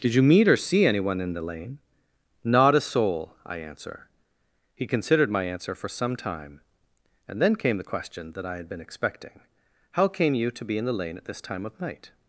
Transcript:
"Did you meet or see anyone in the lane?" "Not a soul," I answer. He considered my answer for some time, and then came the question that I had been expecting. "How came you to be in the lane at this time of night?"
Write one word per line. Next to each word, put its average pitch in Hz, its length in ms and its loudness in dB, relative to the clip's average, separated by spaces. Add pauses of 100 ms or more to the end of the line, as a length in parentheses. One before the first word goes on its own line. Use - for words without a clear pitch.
"Did 117 140 0
you 131 80 6
meet 180 240 8
or 143 100 6
see 190 300 2
anyone 95 340 0
in 90 120 -4
the 85 100 -6
lane?" 85 340 -10 (680)
"Not 127 300 6
a 147 80 4
soul," 90 540 -2 (100)
I 87 120 -10
answer. 76 520 -14 (640)
He 123 140 -6
considered 131 420 2
my 101 140 0
answer 90 320 -6
for - 120 -10
some 123 280 -4
time, 76 460 -10 (640)
and 98 120 -10
then 202 160 4
came 120 220 0
the 92 60 -6
question 82 500 -8
that 92 140 -10
I 90 100 -6
had 85 140 -12
been 90 100 -8
expecting. - 600 -8 (500)
"How 190 160 2
came 165 260 0
you 120 180 0
to - 120 -12
be 107 140 -2
in 113 80 -2
the 127 80 0
lane 87 240 -4
at - 80 -16
this - 160 -10
time 98 240 -8
of - 160 -12
night?" 131 300 -10 (160)